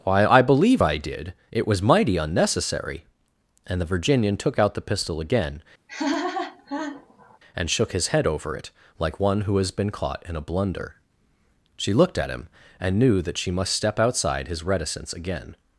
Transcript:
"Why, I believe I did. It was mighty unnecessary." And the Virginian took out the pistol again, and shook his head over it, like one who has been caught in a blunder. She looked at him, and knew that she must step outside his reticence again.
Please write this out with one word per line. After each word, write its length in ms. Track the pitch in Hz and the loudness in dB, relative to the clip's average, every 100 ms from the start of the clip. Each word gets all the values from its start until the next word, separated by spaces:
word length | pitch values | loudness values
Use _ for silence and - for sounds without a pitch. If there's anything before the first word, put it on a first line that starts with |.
"Why, 220 | - 98 | 2 4
I 160 | 104 127 | 8 6
believe 400 | 127 139 220 254 | 6 4 4 4
I 180 | 80 76 | 2 0
did. 360 | 76 - 82 - _ | -6 -8 -10 -14 _
It 160 | 117 - | -4 0
was 140 | 98 | 2
mighty 340 | 104 185 170 | 4 4 4
unnecessary." 880 | 87 78 92 202 - - - - 69 _ _ _ _ _ _ - | 0 0 0 0 0 -4 -6 -6 -12 _ _ _ _ _ _ -6
And 140 | 90 | -4
the 100 | 85 | -2
Virginian 460 | 92 143 135 104 98 | 0 2 4 4 0
took 200 | 151 127 | -2 2
out 160 | 104 | 2
the 80 | - | 0
pistol 380 | - 104 - 80 | -4 -4 -4 -6
again, 420 | 78 123 76 76 - _ _ - 294 320 349 370 359 - _ 285 302 - - _ - - - - | 0 0 0 -8 -16 _ _ -6 -2 -2 -2 -6 -8 -12 _ -8 -8 -10 -20 _ -20 -20 -14 -6
and 140 | 85 | -4
shook 220 | - 110 | -2 0
his 160 | 92 - | -2 0
head 180 | 156 87 | 0 0
over 280 | 76 78 | -2 -6
it, 160 | 76 - _ _ _ | -10 -12 _ _ _
like 200 | 80 - | -4 0
one 240 | 98 98 | 0 2
who 140 | 98 98 | 2 0
has 140 | 92 | 0
been 200 | - 104 | -2 -4
caught 320 | - 73 - - | -2 -6 -6 -8
in 80 | 78 | -8
a 60 | |
blunder. 540 | 76 87 98 - - - _ _ _ _ _ _ _ | -4 -2 -2 -4 -10 -14 _ _ _ _ _ _ _
She 200 | - - | -8 0
looked 240 | 107 185 - | 4 4 2
at 120 | 67 | -4
him, 180 | 64 - _ - _ | -8 -12 _ -20 _
and 200 | 92 98 | -2 4
knew 240 | 131 98 | 4 4
that 160 | 85 82 | 0 -4
she 120 | - | -4
must 240 | 90 92 | -2 -2
step 240 | - 107 107 | -2 -2 2
outside 480 | 113 123 82 69 67 | 0 2 -2 -2 -4
his 160 | 82 | -6
reticence 520 | 82 95 78 - - | -2 -2 -2 -8 -10
again. 420 | - 87 87 - - _ | -10 -6 -8 -10 -20 _